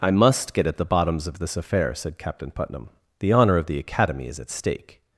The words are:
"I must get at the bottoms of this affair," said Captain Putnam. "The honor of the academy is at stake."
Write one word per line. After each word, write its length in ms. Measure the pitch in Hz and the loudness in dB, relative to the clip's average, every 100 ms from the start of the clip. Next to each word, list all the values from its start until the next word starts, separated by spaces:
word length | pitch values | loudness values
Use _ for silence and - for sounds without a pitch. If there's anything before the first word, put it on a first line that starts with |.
"I 100 | 95 | 4
must 420 | 98 123 135 - | 6 6 4 -2
get 120 | - | -2
at 120 | 80 - | -2 -2
the 80 | |
bottoms 420 | 82 90 82 82 80 | 0 2 2 -2 -6
of 120 | 71 | -8
this 160 | 85 | -6
affair," 380 | - - 98 71 | -6 -2 -2 -2
said 240 | 67 80 78 | -4 -10 -8
Captain 320 | 85 - 69 | -10 -8 -12
Putnam. 400 | - 78 65 - _ _ _ | -8 -8 -8 -14 _ _ _
"The 140 | 98 | 2
honor 240 | 120 110 90 | 4 6 4
of 100 | 80 | 0
the 120 | 71 | -6
academy 480 | - - 98 67 62 | -6 -2 -2 -2 -10
is 120 | - | -12
at 100 | - | -14
stake." 520 | - 98 - - _ _ | -6 -6 -6 -10 _ _